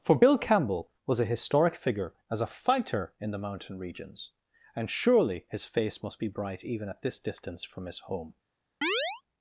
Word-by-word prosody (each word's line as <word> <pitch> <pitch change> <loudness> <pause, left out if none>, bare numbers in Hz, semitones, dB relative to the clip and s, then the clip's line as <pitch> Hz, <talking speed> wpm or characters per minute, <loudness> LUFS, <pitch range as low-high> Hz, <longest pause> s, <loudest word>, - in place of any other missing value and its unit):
For - - +5
Bill 270 +4 +9
Campbell 215 -4 +2
was 130 -3 +2
a 120 - +4
historic 145 +8 +3
figure 105 -7 -2 0.2
as 115 - -1
a 115 - 0
fighter 210 - 0
in 105 0 -5
the 100 - -5
mountain 100 -1 -8
regions, 90 -2 -8 0.4
and 115 -1 -4
surely 215 - +4
his - - +1
face 110 -2 -1
must 105 - -6
be 110 - -2
bright 100 -1 -6
even 110 -3 -5
at 95 - -10
this - - 0
distance - - -4
from 95 - -12
his 85 - -4
home. 80 -1 -8
110 Hz, 180 wpm, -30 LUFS, 95-145 Hz, 0.4 s, Bill